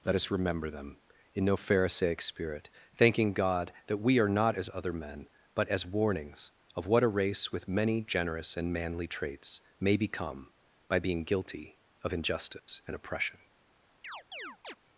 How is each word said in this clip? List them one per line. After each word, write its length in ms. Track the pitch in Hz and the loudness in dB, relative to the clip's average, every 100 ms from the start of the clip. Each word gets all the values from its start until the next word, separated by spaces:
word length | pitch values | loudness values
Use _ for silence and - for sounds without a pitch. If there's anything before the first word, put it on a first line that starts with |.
Let 120 | 95 | 2
us 160 | 92 - | 0 2
remember 400 | 95 92 85 78 | 0 0 0 -4
them 280 | 73 71 69 _ - _ | -8 -12 -16 _ -20 _
in 100 | 101 | 0
no 120 | 95 98 | 2 2
Pharisaic 680 | - 98 92 - 87 82 | 4 4 4 2 0 0
spirit, 480 | - - 80 76 - - - - | -4 -4 -8 -8 -12 -20 -20 4
thanking 360 | 117 113 107 | 6 6 2
God 400 | 98 95 90 87 - - | 2 2 2 -2 -10 -6
that 120 | 104 | 0
we 200 | 113 127 | 4 4
are 100 | 104 | 4
not 280 | 101 113 95 | 4 2 2
as 140 | 92 | -4
other 180 | 92 87 | -4 -4
men 360 | 82 73 73 71 _ _ | -4 -6 -12 -16 _ _
but 140 | - 101 | -4 0
as 160 | 95 | -2
warnings 680 | 87 104 107 90 73 - - _ _ - | -2 0 2 0 -4 -12 -14 _ _ -6
of 100 | 87 | 4
what 160 | 117 | 4
a 60 | 120 | 4
race 440 | 101 98 98 - | 2 0 0 -2
with 160 | 90 - | -4 -2
many 320 | 95 110 113 | 0 2 0
generous 560 | 110 90 87 82 82 85 | 0 0 0 -2 -2 -2
and 160 | 87 | -2
manly 360 | 87 82 85 85 | -2 -2 -4 -6
traits 520 | - 76 71 - - _ _ | -4 -6 -4 -2 -4 _ _
may 180 | 98 101 | 2 4
become 560 | 104 - 82 67 67 _ _ _ _ | 2 -2 -6 -8 -14 _ _ _ _
by 100 | 92 | 0
being 260 | 92 85 | 2 -2
guilty 560 | 80 95 92 - 78 - _ _ | 0 0 -2 -10 -12 -20 _ _
of 100 | - | -4
injustice 680 | 90 78 82 - - - - - | -2 -2 -4 -4 -8 -10 -12 -10
and 80 | |
oppression. 460 | 76 - - - - - _ _ _ _ _ - - - 784 359 - - - _ | -12 -8 -6 -6 -8 -20 _ _ _ _ _ -14 -14 -14 -14 -12 -14 -16 -18 _